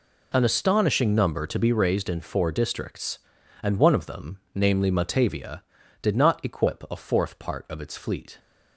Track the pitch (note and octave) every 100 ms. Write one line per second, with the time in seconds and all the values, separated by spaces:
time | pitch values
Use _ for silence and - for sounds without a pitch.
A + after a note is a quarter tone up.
0 | _ _ _ C3 A#2+ - F3+ G#3 F3+ -
1 | A2+ G#2+ F#2 D#2 D#2 G2+ A#2 A2+ F#2 G2
2 | F#2+ F2 - G2+ E2+ D#2+ A#2 - - -
3 | - - _ _ _ - G#2 G2+ D#3 A#2
4 | D#2 - D2+ F#2+ _ G2 G2+ F#2+ F#2+ F2+
5 | F2 C3+ A#2 C#2+ - D#2+ _ _ _ _
6 | G#2+ G#2 D3+ - - - F#2+ - - E2
7 | - A2 D#2 - - C#2+ - D2+ D2 -
8 | - E2 - - _ _ _